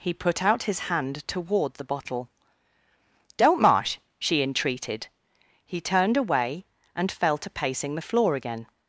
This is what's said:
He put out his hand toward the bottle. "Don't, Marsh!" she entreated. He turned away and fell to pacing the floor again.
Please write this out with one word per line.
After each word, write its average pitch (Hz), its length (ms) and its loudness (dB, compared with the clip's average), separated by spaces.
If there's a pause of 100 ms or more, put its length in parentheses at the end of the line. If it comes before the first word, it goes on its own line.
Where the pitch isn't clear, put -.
He 175 140 -4
put - 260 -2
out 214 220 2
his - 260 -4
hand 143 380 -4
toward 175 480 -2
the - 80 -10
bottle. 127 440 -6 (1080)
"Don't, 302 240 6
Marsh!" 113 380 4 (180)
she 160 240 0
entreated. 127 680 -4 (540)
He - 160 -8
turned 190 380 2
away 156 480 0 (300)
and 185 160 -2
fell 156 260 0
to - 140 -12
pacing 143 420 -4
the 156 80 -4
floor 214 340 2
again. 117 320 -6 (220)